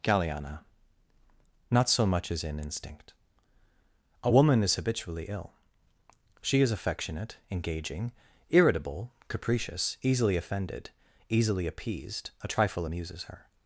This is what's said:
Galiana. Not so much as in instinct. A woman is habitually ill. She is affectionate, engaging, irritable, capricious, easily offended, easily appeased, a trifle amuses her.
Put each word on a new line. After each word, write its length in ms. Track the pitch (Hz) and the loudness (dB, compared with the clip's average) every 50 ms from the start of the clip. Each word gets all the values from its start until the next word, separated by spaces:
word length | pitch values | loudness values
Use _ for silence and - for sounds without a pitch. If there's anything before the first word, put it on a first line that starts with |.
| - | 2
Galiana. 580 | - 104 98 87 80 73 71 71 69 76 76 - _ _ _ _ _ _ _ _ _ _ _ _ _ _ _ _ _ _ _ _ _ | 4 2 4 2 0 -2 -4 -6 -8 -10 -12 -14 _ _ _ _ _ _ _ _ _ _ _ _ _ _ _ _ _ _ _ _ _
Not 200 | 120 123 127 - | 2 4 4 4
so 160 | - - 113 | 2 2 4
much 260 | 95 92 87 - - | 4 2 0 0 -2
as 120 | 85 80 - | -6 -4 -4
in 160 | 78 76 76 | -4 -6 -6
instinct. 540 | 76 73 - - - - 76 - - - _ _ _ _ _ _ _ _ _ _ _ _ _ _ _ _ _ _ _ _ _ _ - | -6 -8 -8 -10 -10 -12 -14 -14 -18 -20 _ _ _ _ _ _ _ _ _ _ _ _ _ _ _ _ _ _ _ _ _ _ 0
A 80 | 107 | 6
woman 340 | 107 131 147 156 135 113 104 | 8 8 8 8 6 4 4
is 120 | 95 - | 2 0
habitually 500 | - 82 - 113 - - 90 82 82 - | -2 -2 -4 -4 -4 -6 -8 -8 -8 -6
ill. 240 | - 101 95 - - _ _ _ _ _ _ _ _ _ _ _ - _ _ _ _ _ _ | -6 -8 -8 -8 -12 _ _ _ _ _ _ _ _ _ _ _ -20 _ _ _ _ _ _
She 200 | - - - 135 | -4 0 4 4
is 100 | 135 120 | 4 4
affectionate, 680 | 110 - - 92 80 - - - 80 76 - - - - _ _ | 2 0 -2 -4 -4 -2 -6 -6 -6 -6 -8 -8 -12 -20 _ _
engaging, 600 | 98 90 80 87 80 80 78 - 69 82 113 120 - _ _ _ _ _ _ _ | -6 -4 -4 -4 -4 -4 -6 -6 -6 -6 -6 -6 -8 _ _ _ _ _ _ _
irritable, 600 | - 175 180 139 87 85 69 - 73 82 113 123 _ _ _ | 4 6 6 6 4 2 -2 -4 -6 -6 -10 -10 _ _ _
capricious, 720 | _ - - - - 120 117 - - 95 87 - - - _ | _ -10 -6 0 0 0 0 -2 -6 -6 -6 -6 -6 -8 _
easily 360 | - 131 131 123 120 - 92 | -2 0 2 2 2 2 2
offended, 520 | 85 - - - 101 95 87 - 62 - - _ _ _ _ _ _ _ _ | 0 -2 -2 -4 -4 -4 -6 -6 -10 -12 -16 _ _ _ _ _ _ _ _
easily 380 | 113 113 113 110 101 92 87 | 2 2 2 2 0 0 -2
appeased, 640 | 80 - - - 117 98 69 65 - - - - - _ _ | -4 -6 -6 -8 -6 -6 -6 -8 -10 -12 -12 -12 -14 _ _
a 60 | - | -10
trifle 380 | - - - 110 95 - 90 85 | -4 0 0 0 0 0 -4 -4
amuses 400 | 78 82 87 85 85 90 - - | -4 -4 -6 -6 -8 -12 -14 -14
her. 220 | - - - _ _ _ _ _ | -16 -18 -20 _ _ _ _ _